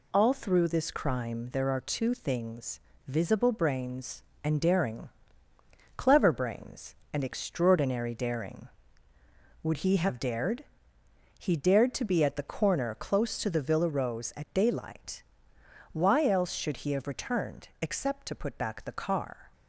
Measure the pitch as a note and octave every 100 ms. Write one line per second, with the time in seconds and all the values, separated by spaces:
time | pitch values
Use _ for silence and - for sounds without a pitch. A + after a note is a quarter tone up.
0 | _ G3 A3+ C4+ - F3+ E3+ E3 - -
1 | D3 B2+ A#2 A#2 A#2+ C3+ C3+ C3 - -
2 | A3+ B3 - B2 A2+ A#2 - - _ -
3 | - C#3 E3 A3 B3 A3+ D#3 C3 B2+ B2+
4 | - - _ _ D3+ D3+ E3 F#3 B2 A2+
5 | B2 _ _ - _ _ _ - - -
6 | - C#4+ G#3 B2 B2 - - - - -
7 | - D3 C3+ - - - F3 F3 C3 B2
8 | A#2+ A#2 A#2+ A#2+ G2+ - A#2+ - - -
9 | _ _ - - - - D#3+ D#3 F#3 F#3+
10 | D#3 B2 B2+ A2+ D3 A#3+ - _ _ _
11 | _ _ _ _ - E3 F3+ G3 B3+ -
12 | G#3+ F3 D3 - - - G3+ E3+ A#2+ G#2+
13 | - G3+ A#3 - G#3+ D#3+ C3+ D#3 E3+ C#3+
14 | B2+ A2+ A#2+ - D3 - A3+ E3 - -
15 | - - _ _ _ - - - - D#3
16 | F#3 C4 C#4+ F#3+ F3+ - - C#3 C#3+ C#3
17 | - - - B3 A2+ - - _ D#3+ -
18 | C#4 C#4 - - - - A#2 - - -
19 | - F#3+ - - - _